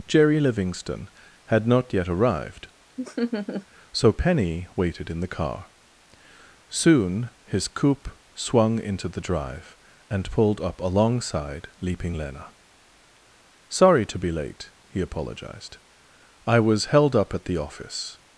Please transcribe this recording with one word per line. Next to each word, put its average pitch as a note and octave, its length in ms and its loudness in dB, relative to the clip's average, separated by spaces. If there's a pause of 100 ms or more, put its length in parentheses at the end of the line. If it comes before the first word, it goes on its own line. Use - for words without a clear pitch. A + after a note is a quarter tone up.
Jerry D3+ 320 4
Livingston G2 680 -2 (360)
had A2 220 2
not B2 260 2
yet F2+ 160 0
arrived, F2+ 580 -2 (1200)
so A2 200 4
Penny F#2 640 0
waited E2+ 340 -2
in E2 100 -6
the F2+ 140 -6
car. D2 360 -6 (1000)
Soon A#2 600 2 (140)
his - 240 -4
coupe - 420 0 (240)
swung A2+ 460 0
into G2 280 -6
the F2 140 -8
drive D2+ 560 -6 (320)
and F#2+ 200 -4
pulled G#2+ 300 2
up F2 200 -6
alongside F#2 880 -2 (120)
Leaping F2 340 -4
Lena. D2 420 -10 (1120)
"Sorry F3 380 6
to - 120 -8
be F2 140 -2
late," D2 400 -8 (160)
he - 120 -4
apologized. - 760 -8 (680)
"I A#2 140 6
was A2 260 4
held D3 280 4
up G2+ 200 2
at - 100 -6
the F2 140 -2
office." - 600 -10 (200)